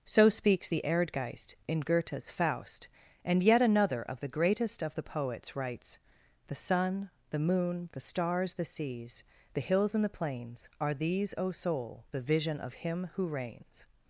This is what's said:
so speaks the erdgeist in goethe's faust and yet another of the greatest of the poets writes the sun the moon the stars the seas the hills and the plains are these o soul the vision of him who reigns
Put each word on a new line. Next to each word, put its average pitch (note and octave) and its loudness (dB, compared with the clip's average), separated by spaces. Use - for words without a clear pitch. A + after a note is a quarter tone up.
so A3 8
speaks - 2
the D#3+ 0
erdgeist D3+ -2
in D#3+ 0
goethe's E3 0
faust - -2
and F3+ 2
yet A3 6
another G#3 4
of - -8
the C#3 -6
greatest F3+ 0
of D3+ -4
the D#3 -4
poets C3+ -4
writes B2+ -4
the C#3 -6
sun F#3 0
the D3+ -2
moon F3 0
the - -8
stars F3+ 0
the E3+ -4
seas B2 -4
the D3 0
hills G3 2
and G#3+ 4
the G#3 0
plains B2 -6
are D3 0
these F3+ 0
o F#3 -2
soul A#2+ -4
the C3 -4
vision D3+ 0
of B2 -8
him E3+ -4
who F#3+ -2
reigns - -8